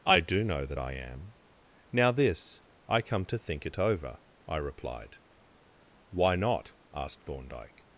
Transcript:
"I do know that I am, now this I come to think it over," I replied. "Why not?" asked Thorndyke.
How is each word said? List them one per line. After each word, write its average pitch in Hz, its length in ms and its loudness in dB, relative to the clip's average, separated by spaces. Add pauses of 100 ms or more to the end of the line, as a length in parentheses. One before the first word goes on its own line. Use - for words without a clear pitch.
"I 92 140 8
do 92 240 2
know 78 220 0
that 71 140 -6
I 65 160 -4
am, 65 420 -10 (560)
now 123 200 4
this 120 500 0 (260)
I 113 140 4
come 98 260 -2
to - 120 -4
think - 260 -6
it 78 120 -6
over," 90 420 0 (280)
I 82 100 -4
replied. 64 600 -8 (920)
"Why 90 260 4
not?" 98 400 0 (180)
asked 71 300 -8
Thorndyke. 64 640 -12 (100)